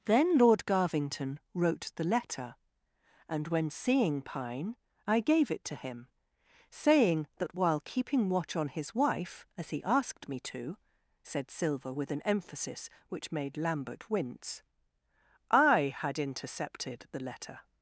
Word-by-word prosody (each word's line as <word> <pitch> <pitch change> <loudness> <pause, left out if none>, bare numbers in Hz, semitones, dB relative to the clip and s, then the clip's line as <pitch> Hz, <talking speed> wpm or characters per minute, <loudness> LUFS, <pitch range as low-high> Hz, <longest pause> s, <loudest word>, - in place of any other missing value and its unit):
"Then 285 +9 +6
Lord 235 -3 +8
Garvington 150 -7 0
wrote 175 -2 0
the 165 - -3
letter, 165 - -1 0.7
and 150 -1 -3
when 160 -2 +1
seeing 160 - +2
Pine, 135 - -6 0.3
I 220 +2 +5
gave 305 +4 +4
it - - -4
to 150 - -5
him 125 -2 -10 0.6
saying 225 - +5
that 180 -3 -4
while 170 -5 +2
keeping 255 -4 0
watch 185 -2 -1
on 155 -4 -1
his 150 - -7
wife 245 -8 0
as 170 -4 -8
he 150 - -4
asked 250 - 0
me 135 -2 -5
to," 130 +7 -8 0.5
said 140 -2 -5
Silver 140 -6 -3
with 145 +1 -4
an 145 0 -3
emphasis 195 -9 -3 0.2
which - - -8
made 145 -2 -4
Lambert 150 - -4
wince, 180 - -4 0.9
"I 140 -2 +7
had 145 0 -4
intercepted 140 -3 -6
the - - -7
letter. - - -10
160 Hz, 140 wpm, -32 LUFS, 140-210 Hz, 0.9 s, Lord